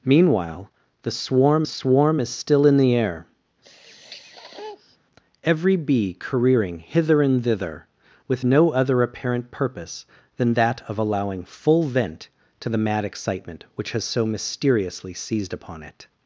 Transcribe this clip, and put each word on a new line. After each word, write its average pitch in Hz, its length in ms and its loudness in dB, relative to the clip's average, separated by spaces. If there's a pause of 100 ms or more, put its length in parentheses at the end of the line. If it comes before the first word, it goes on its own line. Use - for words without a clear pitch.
Meanwhile, 107 680 2 (320)
the - 80 -4
swarm 147 560 2
swarm 147 560 2
is 120 100 -4
still 143 340 0
in 143 120 6
the 131 180 4
air, 107 320 -2 (2250)
every 170 360 0
bee 123 420 0
careering 117 680 0
hither 156 360 2
and 131 200 2
thither 92 440 -4 (420)
with 127 180 -2
no 143 260 4
other 127 340 2
apparent 123 480 -4
purpose 123 520 -6 (320)
than 120 180 0
that 117 340 0
of 104 100 -4
allowing 101 460 -2
full 160 400 0
vent 117 440 -4 (320)
to 123 100 -6
the 110 80 -2
mad 107 260 0
excitement 95 600 -8 (100)
which - 160 -6
has 113 120 -4
so 117 220 -2
mysteriously 104 880 -2
seized 104 400 -6
upon 80 300 -14
it. - 240 -20 (180)